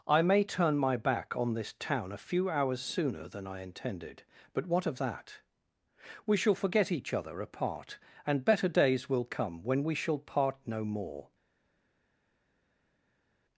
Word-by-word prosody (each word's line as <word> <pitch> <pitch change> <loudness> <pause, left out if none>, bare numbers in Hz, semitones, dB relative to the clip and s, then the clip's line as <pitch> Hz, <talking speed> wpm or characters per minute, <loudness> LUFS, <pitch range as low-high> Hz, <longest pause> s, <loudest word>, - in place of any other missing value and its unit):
I 150 +2 +7
may 195 +4 +6
turn 175 -7 +2
my 130 -2 +3
back 120 +2 -1
on 120 -1 0
this 110 -2 -4
town 95 - -3
a 100 - -7
few 180 - 0
hours 135 -6 +1
sooner 140 +1 -2
than 100 -1 -10
I 95 0 -8
intended, 90 -2 -8 0.3
but - - -1
what 175 0 +1
of 145 -6 -1
that? - - -5 0.9
We 210 -1 +4
shall 200 +1 +4
forget 195 +1 +2
each 160 -8 -2
other - - -3
apart, - - -5 0.3
and 140 -3 +1
better 205 -4 +5
days 130 -5 +4
will 125 -2 +1
come 90 -8 -4
when 130 +4 +1
we 160 +1 0
shall 150 0 0
part 135 -1 0
no 110 -1 -4
more. 100 -9 -6
135 Hz, 160 wpm, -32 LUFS, 115-175 Hz, 0.9 s, I